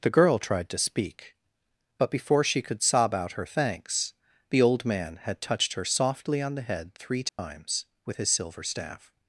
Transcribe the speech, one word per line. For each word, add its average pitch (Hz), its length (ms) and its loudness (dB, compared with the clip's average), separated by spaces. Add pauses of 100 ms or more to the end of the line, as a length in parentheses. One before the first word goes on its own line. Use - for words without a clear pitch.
The - 80 2
girl 156 300 6
tried 90 300 -2
to 90 100 -4
speak, - 560 -4 (640)
but 123 100 4
before 143 340 2
she 139 200 0
could - 180 -6
sob 117 320 4
out 90 200 -4
her 92 120 -6
thanks - 680 -4 (360)
the 131 120 4
old 120 220 6
man 90 320 -2
had - 240 -8
touched - 340 -2
her 92 120 -6
softly 135 560 0
on 139 140 -4
the 139 60 -6
head 90 340 -6
three 127 280 -4
times 80 600 -6 (200)
with - 120 -6
his - 160 -2
silver - 320 -4
staff. - 500 -10 (140)